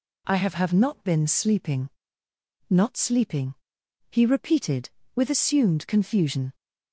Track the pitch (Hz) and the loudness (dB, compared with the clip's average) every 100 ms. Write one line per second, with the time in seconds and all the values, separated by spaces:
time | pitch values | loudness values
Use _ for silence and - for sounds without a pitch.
0 | _ _ - 190 190 170 180 180 262 - | _ _ -4 -2 -2 -2 0 2 2 -2
1 | 196 160 156 - 214 208 - 131 135 _ | -2 0 0 -2 0 -2 -2 -4 -6 _
2 | _ _ _ _ _ _ _ 180 220 - | _ _ _ _ _ _ _ 2 2 -2
3 | - 240 220 147 131 - _ _ _ _ | -2 0 0 -4 -6 -10 _ _ _ _
4 | _ - 233 269 - 320 - 131 - _ | _ 0 2 0 0 -2 0 -4 -6 _
5 | - - 262 294 - 294 220 156 - 214 | -10 -4 -2 -2 0 2 2 0 0 -2
6 | 190 214 151 139 131 _ _ _ _ | 0 0 0 -2 -6 _ _ _ _